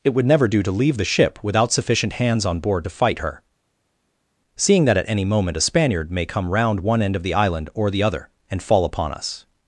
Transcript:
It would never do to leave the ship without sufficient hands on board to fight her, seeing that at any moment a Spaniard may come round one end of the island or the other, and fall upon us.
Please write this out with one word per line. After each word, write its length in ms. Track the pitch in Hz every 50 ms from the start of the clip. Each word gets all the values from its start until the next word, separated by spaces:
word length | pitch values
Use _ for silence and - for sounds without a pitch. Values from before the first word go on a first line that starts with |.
| _
It 120 | 143 120
would 100 | 131 120
never 220 | 127 151 151 135
do 160 | 104 107 104 95
to 80 | 95
leave 260 | 92 101 131 156 139
the 80 | 104 95
ship 320 | - - - 143 - - - -
without 280 | 104 98 110 120 117
sufficient 420 | - - - - 117 - - 104 -
hands 300 | - 123 120 113 110 101
on 160 | 92 85 85
board 260 | 80 104 98 87 82
to 60 | 95
fight 300 | - - 123 113 85 -
her, 220 | 80 78 - - _ _ _ _ _ _ _ _ _ _ _ _ _ _ _ _ _ _ _ _ _ _ _
seeing 280 | - - - 202 185 156
that 120 | 127 104
at 100 | 92 -
any 160 | - 110 104
moment 360 | 92 98 107 107 95 87 80 80
a 80 | -
Spaniard 440 | - - 170 160 135 101 85 78 80
may 140 | 90 90 85
come 260 | - - 107 92 87
round 300 | 92 107 117 113 107 95
one 220 | 85 104 117 117
end 120 | 104 98 95
of 80 | 95
the 120 | 85 95 80
island 340 | 101 104 95 85 80 78 - _
or 160 | 110 107 101
the 120 | 98 95
other, 280 | 101 107 87 67 - _ _ _ _ _
and 140 | 95 92
fall 240 | - - 110 95 87
upon 260 | 76 - - 82 73
us. 320 | 69 - - - - - - _ _ _ _